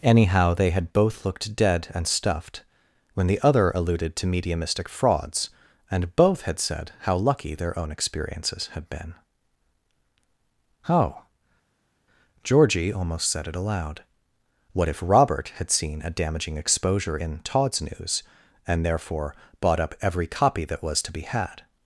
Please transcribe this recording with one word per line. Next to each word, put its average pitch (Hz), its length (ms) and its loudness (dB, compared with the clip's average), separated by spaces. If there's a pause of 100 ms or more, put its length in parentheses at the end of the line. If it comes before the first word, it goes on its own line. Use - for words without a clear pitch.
Anyhow 95 500 6
they 90 180 4
had 85 220 -2
both 107 320 2
looked 104 300 -6
dead 87 380 2
and 85 140 -4
stuffed - 560 -4 (500)
when 92 140 0
the 98 160 2
other 123 280 6
alluded 85 440 -2
to - 120 -4
mediumistic 85 600 -4
frauds, - 640 0 (420)
and 90 240 -2
both 180 280 4
had 76 160 -4
said 78 420 -6
how 92 160 0
lucky 104 360 -2
their 85 240 -4
own 80 140 -6
experiences - 760 -6
had 78 200 -12
been. 80 240 -12 (1700)
"Oh!" 165 360 2 (1200)
Georgie 107 480 4
almost 85 360 -4
said 78 200 -6
it 82 80 -8
aloud 90 460 -4 (680)
What 85 160 2
if 78 140 -6
Robert 98 540 4
had - 140 -8
seen 78 300 -4
a 85 100 -6
damaging 80 460 -4
exposure 92 600 0
in 78 240 -6
"Todd's - 420 -2
News," - 420 -8 (420)
and 82 200 0
therefore 78 500 -4 (240)
bought 80 220 2
up 80 200 -4
every 87 260 -2
copy - 360 0
that - 200 -6
was 76 180 -4
to - 100 -10
be 80 100 -8
had? - 420 -6 (220)